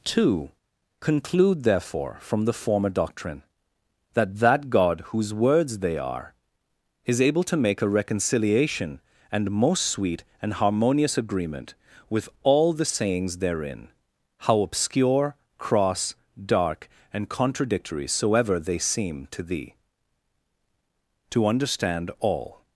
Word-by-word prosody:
Two, - - +1 0.5
Conclude 170 +2 +2
therefore 105 -6 0
from 110 -1 -2
the 120 - +1
former 100 -2 0
doctrine, 95 - -4 0.7
that 105 -4 0
that 130 +5 +4
God 85 -7 +3
whose 110 -1 -3
words 125 +1 +3
they 85 -4 -2
are, - - -7 0.7
is 120 0 +2
able 150 +7 +4
to 175 - -1
make 100 -7 +1
a 105 - +2
reconciliation 105 - +1 0.3
and 105 -1 -1
most 110 - +2
sweet 90 -4 -2 0.2
and 105 - -3
harmonious 115 +11 +2
agreement 90 - -4 0.3
with 110 -1 -3
all 150 +5 +6
the 160 -1 -2
sayings 95 - -1
therein, 80 -8 -5 0.5
how 110 -3 +3
obscure, 135 +7 +1 0.2
cross, 95 -2 +1 0.3
dark, - - 0 0.2
and 100 0 -6
contradictory 130 - -2
soever 110 - +2
they 85 +2 -3
seem 80 -8 -2
to - - -8
thee. 90 -1 -7 1.6
To 115 -3 +2
understand 105 -8 -1
all. - - -3
105 Hz, 120 wpm, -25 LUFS, 95-130 Hz, 1.6 s, all